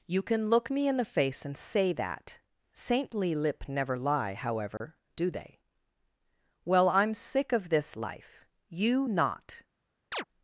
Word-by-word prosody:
You 185 Hz, +1 st, 0 dB
can 220 Hz, +1 st, -1 dB
look 230 Hz, +1 st, +4 dB
me 280 Hz, +1 st, 0 dB
in 270 Hz, -1 st, +1 dB
the 245 Hz, -, +1 dB
face 135 Hz, -9 st, 0 dB
and 140 Hz, 0 st, -7 dB
say 190 Hz, -4 st, +2 dB
that! -, -, -6 dB, 0.3 s
Saintly 225 Hz, -, +1 dB
lip 150 Hz, -1 st, -2 dB
never 135 Hz, -2 st, -2 dB
lie, 135 Hz, -6 st, -1 dB
however, 110 Hz, +4 st, -6 dB, 0.2 s
do 175 Hz, +2 st, 0 dB
they? -, -, -12 dB, 1.0 s
Well, 185 Hz, +1 st, +5 dB
I'm 200 Hz, +4 st, +4 dB
sick 265 Hz, +4 st, +2 dB
of 215 Hz, -8 st, 0 dB
this 155 Hz, -3 st, +3 dB
life; -, -, -10 dB, 0.2 s
you 240 Hz, +9 st, +1 dB
not. 190 Hz, -7 st, 0 dB
185 Hz, 145 wpm, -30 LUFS, 145-230 Hz, 1.0 s, Well